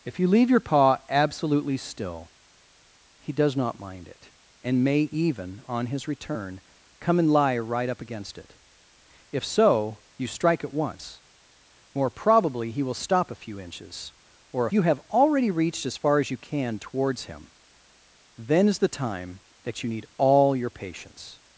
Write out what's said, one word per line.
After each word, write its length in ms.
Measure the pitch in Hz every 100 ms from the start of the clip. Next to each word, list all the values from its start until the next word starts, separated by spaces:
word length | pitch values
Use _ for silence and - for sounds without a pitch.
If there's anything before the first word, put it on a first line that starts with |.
If 160 | - -
you 80 | 180
leave 220 | 214 247
your 100 | 247
paw 380 | - 151 135 127 -
absolutely 680 | 139 151 - 160 147 143 135
still, 540 | - - 98 82 82 _ _ _ _ _ _ _ _ _
he 120 | -
does 240 | 139 147
not 240 | 131 120 -
mind 280 | 98 92 87
it, 240 | - - _ _ _
and 200 | 123 127
may 180 | 135 143 151
even, 500 | 156 165 110 92 101 -
on 200 | 120 120
his 200 | 139 -
return, 540 | 143 - 147 95 92 _ _ _ _
come 200 | - 175
and 120 | 160
lie 260 | 151 143 123
right 320 | 113 120 123
up 120 | 123
against 380 | 113 113 98 -
it. 160 | - - _ _ _ _ _ _ _
If 140 | 139
so, 540 | - - 214 117 107 107 _ -
you 80 |
strike 380 | 127 - 170 170
at 100 | 131
once. 480 | 143 139 - - - _ _ _ _ _ _ _
More 160 | 139 131
probably 640 | - 208 226 175 123 113
he 100 | 113
will 140 | 131
stop 340 | 120 - 185 170
a 120 | 113
few 180 | - 101
inches 520 | 90 - 92 - - _ _ _ _
or 140 | 131
a 60 | 117
you 80 | 208
have 200 | 170 135 -
already 400 | 220 294 285 240
reached 360 | 165 165 - 131
as 120 | -
far 220 | 147 147
as 100 | 135
you 80 | 131
can 420 | - 147 123 107
towards 460 | - 131 135 127 -
him, 260 | 76 78 _ _ _ _ _ _ _ _ -
then 300 | 113 160 208
is 120 | 196
the 80 | 190
time 500 | - 127 92 90 95 _ _
that 180 | - -
you 80 | 120
need 180 | 113 - -
all 380 | 135 139 139 131
your 140 | 120
patience. 680 | - 95 85 - - - - _